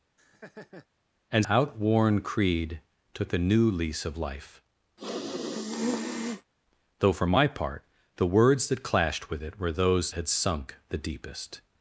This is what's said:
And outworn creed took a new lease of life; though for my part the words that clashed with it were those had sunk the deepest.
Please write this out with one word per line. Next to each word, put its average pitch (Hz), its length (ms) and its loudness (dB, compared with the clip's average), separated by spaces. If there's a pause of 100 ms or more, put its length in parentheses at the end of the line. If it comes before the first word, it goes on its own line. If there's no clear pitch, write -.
(1300)
And 110 140 4
outworn 110 760 4
creed 85 580 0 (340)
took - 200 -4
a 95 40 0
new 107 320 4
lease 82 340 -2
of 80 140 -6
life; 73 440 -10 (2250)
though 98 140 2
for 90 140 -2
my 90 200 4
part 71 380 -6 (320)
the 92 100 2
words 117 420 4
that 127 140 -2
clashed 82 460 0
with 80 140 -6
it 78 180 -12
were 87 100 0
those 92 420 2
had 85 160 -6
sunk 76 460 -2 (140)
the 87 100 -4
deepest. - 600 -10 (200)